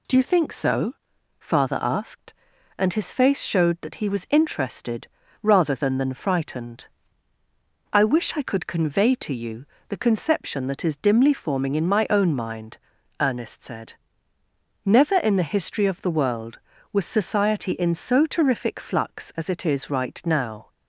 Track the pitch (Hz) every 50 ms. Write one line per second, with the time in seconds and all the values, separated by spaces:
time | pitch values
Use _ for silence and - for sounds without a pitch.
0 | _ - - 254 254 - 359 349 311 220 - - - 135 120 120 151 226 - _
1 | _ _ _ _ _ _ _ _ - - - 147 135 131 143 - - 123 131 190
2 | 226 - - _ _ - _ _ _ _ _ _ _ _ _ - 196 190 - 220
3 | 196 - - - 254 269 277 - - - - 190 175 170 170 _ - 160 - -
4 | 214 202 196 202 - _ - 311 320 311 - - 135 117 - - - 123 117 117
5 | - _ _ _ _ _ _ _ - 208 208 190 156 - 139 - 143 135 131 131
6 | 135 131 131 - - 202 185 170 156 - - 127 117 120 120 - - - _ _
7 | _ _ _ _ _ _ _ _ _ _ _ _ _ _ _ _ _ _ - 202
8 | 214 214 262 339 - - - 208 - - - 180 - - - 165 160 147 143 196
9 | 202 247 262 _ - - 139 117 117 113 110 113 139 _ _ _ _ _ - -
10 | - 240 220 202 - - 208 - - - - 143 127 131 139 - - 165 147 _
11 | - 202 214 233 262 294 277 - - 160 139 131 135 135 143 156 160 180 196 214
12 | 220 - 208 202 196 175 147 127 113 113 113 110 110 110 - _ _ _ _ _
13 | _ _ _ _ 151 139 123 123 117 - - - - - 123 113 113 - - _
14 | _ _ _ _ _ _ _ _ _ _ _ _ _ _ _ _ _ 196 202 247
15 | 294 - 392 370 - 220 202 190 170 143 - 202 - - - - 202 196 180 -
16 | - 185 160 156 139 127 120 113 113 117 - - _ _ _ - _ _ - 202
17 | 170 - - 220 190 - - 208 202 214 214 214 - 190 - - 180 170 170 -
18 | - - 247 269 311 302 - - 311 269 247 - - - - - - - - 151
19 | 120 - _ - - - - - 160 - 175 - - 151 143 131 - - 147 131
20 | 127 - - - - 170 165 147 127 113 107 107 - _ _ _ _